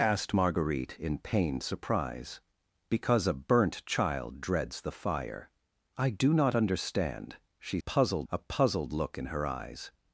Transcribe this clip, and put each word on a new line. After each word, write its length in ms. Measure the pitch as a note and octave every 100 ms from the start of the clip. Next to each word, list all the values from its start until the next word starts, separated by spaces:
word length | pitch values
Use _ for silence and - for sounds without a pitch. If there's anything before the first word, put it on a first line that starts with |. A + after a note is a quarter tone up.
asked 340 | A2+ G#2 -
Marguerite 640 | G2 F2+ E2 D2+ C#2 B1+ -
in 220 | D#2 D2
pained 420 | - A2 E2 C2
surprise. 760 | - F#2 - G#2+ C2+ A#1+ B1+ - _ _ _ _ _
"Because 380 | A2+ - A#2+ F2+
a 60 |
burnt 520 | C#2 - A#2+ G2 -
child 540 | - - F2+ C#2 A#1+ C2+
dreads 420 | - F2 B1 -
the 120 | D#2
fire." 580 | - G2 D2+ A#1+ G1+ - _ _ _ _ -
"I 120 | C3
do 240 | G2+ C3+
not 220 | D#3+ C3+
understand," 800 | A#2 G#2+ - - - E2 A1 G#1+ - _ _
she 220 | - F2+
puzzled, 520 | - C#3+ B2+ E2+ C2+
a 80 | -
puzzled 520 | _ - C3 F#2 C2+
look 240 | D2+ D2+ -
in 120 | -
her 180 | D2+ D2
eyes. 460 | B1+ A1+ A#1+ - _ _